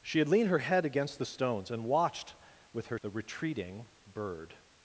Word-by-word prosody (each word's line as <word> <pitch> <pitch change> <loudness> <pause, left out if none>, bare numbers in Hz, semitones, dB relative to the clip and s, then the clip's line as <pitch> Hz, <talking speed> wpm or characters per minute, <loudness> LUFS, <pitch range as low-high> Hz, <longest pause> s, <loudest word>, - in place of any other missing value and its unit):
She 160 - +1
had 150 -1 +4
leaned 210 +3 +6
her 170 -3 +5
head 180 +6 +3
against 140 0 -1
the - - -1
stones, 120 -7 -2
and 115 -1 -4
watched - - +1 0.4
with 115 0 -6
her 115 -1 -4
the 105 - -7
retreating 110 - -6 0.2
bird. 95 -5 -9
120 Hz, 185 wpm, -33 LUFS, 105-150 Hz, 0.4 s, leaned